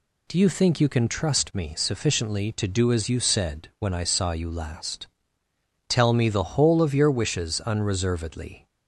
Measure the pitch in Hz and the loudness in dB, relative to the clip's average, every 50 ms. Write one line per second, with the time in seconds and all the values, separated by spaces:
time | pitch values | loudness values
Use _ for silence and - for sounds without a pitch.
0 | _ _ _ _ _ _ - 170 202 185 - - 185 185 151 - 151 139 - 127 | _ _ _ _ _ _ 0 2 2 2 4 4 2 2 4 4 2 2 2 2
1 | 117 113 - - - 156 135 - - - - 101 85 76 76 - - - 101 - | 0 0 -2 -2 -2 0 0 0 -2 -4 -4 -6 -6 -6 -6 -6 -4 -4 -4 -2
2 | - 151 - - 120 107 104 101 101 110 - - - 95 92 113 120 120 120 113 | 0 0 0 0 -2 -2 -2 -2 -4 -4 -4 -4 -6 -2 2 2 2 4 2 0
3 | 101 - 123 123 - - - 110 92 80 76 78 - - _ _ 107 98 90 87 | 0 0 -2 -2 0 0 0 0 0 -2 -6 -10 -14 -20 _ _ -4 -2 -2 -2
4 | 87 - - - 95 87 82 82 82 85 82 85 80 78 80 - - - - - | -2 -2 -2 0 0 -2 -2 -4 -4 -4 -6 -6 -8 -8 -10 -10 -10 -12 -10 -12
5 | - _ _ _ _ _ _ _ _ _ _ _ _ _ _ _ _ _ - 127 | -16 _ _ _ _ _ _ _ _ _ _ _ _ _ _ _ _ _ 2 4
6 | 120 117 117 117 117 113 101 101 90 - - 139 147 165 170 165 165 147 135 139 | 4 4 4 4 2 2 2 0 -2 -2 2 4 4 4 6 4 2 2 2 4
7 | 147 151 135 120 110 - - 95 85 82 - - - 113 107 104 104 104 98 92 | 4 4 4 2 -2 -2 -2 -6 -6 -4 -6 -6 -4 -2 -2 0 0 0 0 0
8 | 92 92 90 82 82 80 - - 78 76 80 - _ _ _ _ _ | 0 -2 -2 -2 -6 -10 -10 -12 -12 -14 -14 -20 _ _ _ _ _